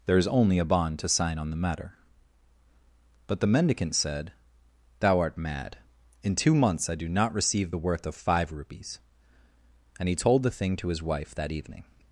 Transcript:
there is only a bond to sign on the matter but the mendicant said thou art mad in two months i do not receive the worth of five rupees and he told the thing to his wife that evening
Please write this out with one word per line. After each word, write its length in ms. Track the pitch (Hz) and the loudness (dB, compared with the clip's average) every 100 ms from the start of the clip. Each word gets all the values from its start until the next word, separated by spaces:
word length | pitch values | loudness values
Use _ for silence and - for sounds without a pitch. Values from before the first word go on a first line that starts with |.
there 120 | - 92 | 4 4
is 100 | 90 | 4
only 320 | 131 107 90 | 2 4 2
a 60 | |
bond 340 | 80 90 82 78 | 2 2 2 -4
to 100 | 90 | -2
sign 280 | - 85 78 | 0 0 -2
on 140 | 78 | -6
the 100 | 80 | -4
matter 320 | 90 78 - _ _ _ _ _ _ _ _ _ _ _ _ _ - | -4 -4 -10 _ _ _ _ _ _ _ _ _ _ _ _ _ -8
but 120 | 98 | 0
the 80 | 104 | 4
mendicant 480 | 123 175 120 80 | 4 4 0 0
said 380 | - 76 73 80 - _ _ _ _ _ _ | -2 -2 -4 -8 -14 _ _ _ _ _ _
thou 200 | 101 90 | 2 4
art 160 | 82 - | 2 -4
mad 400 | 80 71 55 - _ _ _ _ | -6 -6 -10 -16 _ _ _ _
in 120 | 101 | -4
two 200 | 92 156 | 2 4
months 340 | 156 120 80 - | 6 4 2 -4
i 60 | |
do 120 | 80 82 | -4 -2
not 280 | 92 113 | 0 0
receive 380 | 104 - 104 90 | 0 -2 -2 -2
the 100 | 87 | -2
worth 260 | 87 85 80 | -2 -2 -4
of 80 | |
five 380 | - - 85 82 | -6 0 0 0
rupees 480 | 76 71 65 - - _ _ _ _ _ _ _ _ _ - | -6 -12 -14 -14 -16 _ _ _ _ _ _ _ _ _ -4
and 100 | 90 | -2
he 60 | |
told 300 | 90 123 135 | 0 2 4
the 80 | 127 | 2
thing 240 | - 95 92 | -2 -4 -2
to 140 | 87 | -4
his 120 | 80 | -4
wife 320 | 80 76 76 | -4 -4 -6
that 160 | - 78 | -8 -6
evening 340 | 78 - - - _ _ | -6 -10 -18 -20 _ _